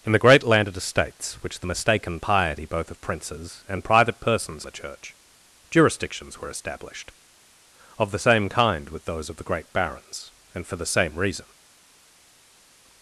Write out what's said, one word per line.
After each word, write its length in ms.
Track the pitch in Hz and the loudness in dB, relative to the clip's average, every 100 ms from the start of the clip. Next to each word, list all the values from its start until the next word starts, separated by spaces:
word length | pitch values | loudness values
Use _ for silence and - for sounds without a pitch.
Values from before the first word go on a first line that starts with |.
In 100 | - | 4
the 60 | 107 | 6
great 220 | 120 143 | 8 8
landed 340 | 123 110 101 92 | 8 4 4 -4
estates, 580 | - - 82 - - - | -2 -2 -2 -4 -12 -10
which 160 | - - | -10 -8
the 80 | |
mistaken 560 | 87 85 - 107 - 82 | -6 -2 2 0 0 -6
piety 440 | - 101 85 73 | 0 2 2 -2
both 240 | 78 82 80 | -6 -6 -6
of 120 | 82 | -10
princes 640 | - 85 - - 87 - - | -8 -8 -10 -12 -14 -16 -10
and 160 | 95 | -8
private 380 | - 113 117 - | 4 4 4 0
persons 420 | - 110 - 78 | -2 -2 -4 -12
the 80 | 69 | -14
church, 440 | - 73 67 - - _ _ _ _ _ | -14 -14 -14 -20 -20 _ _ _ _ _
jurisdictions 720 | - 147 - 87 - 71 - | 4 4 2 -8 -8 -14 -14
were 100 | 71 | -12
established, 640 | - - 71 - - - _ _ _ _ _ _ _ - - | -10 -10 -12 -14 -16 -18 _ _ _ _ _ _ _ -20 -4
of 100 | 107 | -4
the 80 | 101 | 2
same 320 | 127 113 98 | 4 4 4
kind 400 | - 117 82 71 | 2 2 0 -6
with 160 | 78 - | -12 -8
those 240 | 80 78 | -8 -8
of 60 | 82 | -12
the 80 | |
great 280 | - 85 - | -6 -6 -4
barons, 600 | 98 85 64 - - - _ _ 92 | -2 -2 -4 -14 -16 -18 _ _ -12
and 100 | 85 | -10
for 100 | 82 | -8
the 120 | 85 | -2
same 320 | 110 87 80 | 0 0 0
reason. 260 | 98 - - _ _ _ _ _ _ _ _ _ _ _ _ _ _ _ | -4 -4 -14 _ _ _ _ _ _ _ _ _ _ _ _ _ _ _